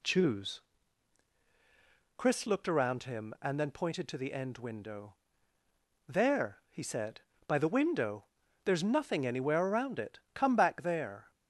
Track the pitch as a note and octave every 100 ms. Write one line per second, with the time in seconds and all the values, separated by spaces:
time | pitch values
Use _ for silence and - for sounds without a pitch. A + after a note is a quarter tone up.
0 | - F#3 E3+ G2+ F#2+ - _ _ _ _
1 | _ _ _ _ _ _ _ _ _ _
2 | _ - B3+ A#3 A#3 G3 - D#3 B2+ B2+
3 | C3+ A#2 G#2+ - C#3 C#3+ D3 - F3 D#3+
4 | D3+ C#3+ C3+ C3+ C3 A#2 A#2+ A2 G#2 G#2
5 | G#2 _ _ _ _ _ _ _ _ _
6 | - D3 B3+ C#4 A2+ - _ - - B2+
7 | G#2+ - _ _ - D3+ D#3+ A#3+ D4+ C4
8 | A2 G#2+ _ _ _ _ - F3+ G3 C4+
9 | - F3 B2+ B2+ C#3 D#3 F#3+ A3 C4+ F#3+
10 | G#2+ - _ - C4+ A3+ F3 - E3 E3
11 | A#2 G2+ - _